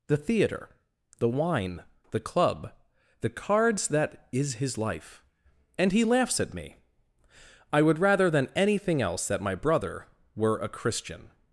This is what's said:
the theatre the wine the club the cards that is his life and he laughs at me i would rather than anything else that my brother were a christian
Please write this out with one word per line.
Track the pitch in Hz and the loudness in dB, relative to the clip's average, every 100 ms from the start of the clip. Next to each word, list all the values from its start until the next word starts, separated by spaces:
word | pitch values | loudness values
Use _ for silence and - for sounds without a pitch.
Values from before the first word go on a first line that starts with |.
| - | 0
the | 143 | -2
theatre | - 226 135 117 - _ _ _ _ _ | 2 2 2 0 -12 _ _ _ _ _
the | 117 | 0
wine | 127 170 147 92 85 - _ _ | 0 0 0 -2 -8 -16 _ _
the | 110 | -6
club | - 175 151 95 - - _ _ _ _ | -2 0 2 0 -12 -18 _ _ _ _
the | 113 | -6
cards | - - 208 233 202 - | -6 0 2 2 0 -2
that | 147 147 - _ | -2 -2 -6 _
is | 127 143 | -4 -4
his | 110 135 113 | -4 -4 -2
life | 110 82 - - _ _ _ _ _ - | -4 -6 -10 -20 _ _ _ _ _ 0
and | 190 | 2
he | 202 | 2
laughs | 226 247 247 - | 2 2 2 -2
at | 98 | -4
me | 87 71 - _ _ _ _ _ - - - _ | -6 -14 -20 _ _ _ _ _ -20 -20 -20 _
i | 151 | 2
would | 156 156 | 4 4
rather | 196 196 185 | 2 4 4
than | 156 131 | 2 0
anything | - 202 202 - 156 | 0 2 2 0 0
else | 98 85 - | 0 -2 -4
that | 98 | -2
my | 98 | -2
brother | 92 147 160 95 85 - _ _ | -2 0 0 -2 -10 -16 _ _
were | - 110 107 | -2 0 0
a | 104 | -4
christian | - 120 - - 80 - _ _ | -4 -4 -4 -10 -16 -18 _ _